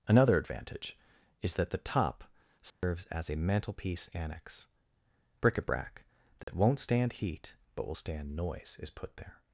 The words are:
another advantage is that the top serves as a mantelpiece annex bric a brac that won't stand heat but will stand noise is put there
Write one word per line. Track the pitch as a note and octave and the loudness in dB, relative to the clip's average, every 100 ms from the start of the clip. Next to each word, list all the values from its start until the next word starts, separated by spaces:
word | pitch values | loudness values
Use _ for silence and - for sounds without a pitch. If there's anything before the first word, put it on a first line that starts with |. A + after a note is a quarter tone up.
| - | 8
another | A2 C3 F2 | 8 8 6
advantage | - C2 - - - - _ _ _ _ | 2 -8 -8 -10 -12 -16 _ _ _ _
is | F2+ | -2
that | - E2+ | 0 -2
the | - | -2
top | - C#3 E2 - - _ _ _ | -2 0 0 -2 -20 _ _ _
serves | - _ F2+ F2 - | -10 _ -2 -2 -4
as | E2 D#2 | -6 -2
a | D2+ | 0
mantelpiece | F2 G#2 - G2+ F#2+ E2+ - | 2 2 0 -6 -4 -4 -6
annex | E2+ D#2+ - - - - _ _ _ _ _ _ _ | -6 -6 -8 -10 -12 -12 _ _ _ _ _ _ _
bric | A#2 - | 2 2
a | |
brac | - B1+ C2 - _ _ _ _ | -2 -4 -4 -16 _ _ _ _
that | - | -8
won't | D#2 G#2+ C#3 | 4 4 4
stand | - A#2+ B2 | 2 2 2
heat | - G2 D#2 - - _ | -2 -6 -6 -12 -20 _
but | - - | -8 -4
will | |
stand | D#2 - D#2 D2 | -4 -4 -6 -6
noise | D2+ F2 - - - | -4 -4 -4 -10 -8
is | D2+ | -10
put | - - - | -8 -12 -12
there | - - _ | -16 -18 _